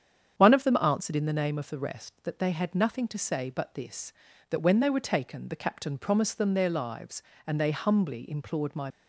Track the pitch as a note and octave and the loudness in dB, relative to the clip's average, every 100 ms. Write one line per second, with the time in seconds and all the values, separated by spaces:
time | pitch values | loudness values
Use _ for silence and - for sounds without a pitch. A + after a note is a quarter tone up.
0 | _ _ _ _ G3+ C4+ C4 A#3+ D#3 C#3 | _ _ _ _ 8 8 4 4 4 2
1 | - D3+ D3+ D3+ D3 D3 C#3 C#3+ C3+ - | -2 -2 0 0 -2 -4 -6 -6 -6 -8
2 | - _ - - F#3 E3 F3 F#3 A3+ - | -14 _ -10 -2 -2 -2 -2 0 0 0
3 | A#3 G3+ - C#3+ B2+ C3 - - A#2+ - | -6 -6 -4 -4 -4 -6 -6 -8 -10 -12
4 | - _ - - _ D#3+ E3 G#3 C#4+ C4+ | -14 _ -20 -20 _ 2 4 4 2 0
5 | - D#3+ B2 C3 B2+ D#3 - - - C#3 | 0 -2 -2 -12 -10 -4 -6 -4 -8 -6
6 | - G#3 G#3+ - G3+ F#3+ F#3 E3 A#2+ A2+ | 0 0 0 0 0 2 0 0 -4 -8
7 | - - _ - - D3+ D3+ D3 - G#3 | -12 -16 _ -14 -4 0 0 0 2 2
8 | E3+ A#2+ B2+ D3+ - D#3+ D3 D#3 C#3 - | 0 -4 -8 -8 -4 -4 -2 -4 -8 -10